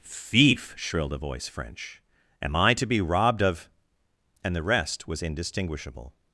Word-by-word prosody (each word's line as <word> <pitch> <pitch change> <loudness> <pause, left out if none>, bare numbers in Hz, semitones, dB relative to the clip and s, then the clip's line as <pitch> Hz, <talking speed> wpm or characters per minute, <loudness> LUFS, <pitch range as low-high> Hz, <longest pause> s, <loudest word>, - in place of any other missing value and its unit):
"Thief!" 130 +1 +4
shrilled 75 -4 -4
a 75 - -7
voice 70 -4 -8
French, - - -12 0.4
"Am 70 +2 -4
I 105 +7 +6
to 120 - 0
be 115 -5 +1
robbed 105 +6 +2
of" 95 -4 0 0.8
and 95 -3 -3
the 80 - -4
rest - - 0
was 80 0 -7
indistinguishable. 85 0 -7
85 Hz, 150 wpm, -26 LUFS, 80-110 Hz, 0.8 s, I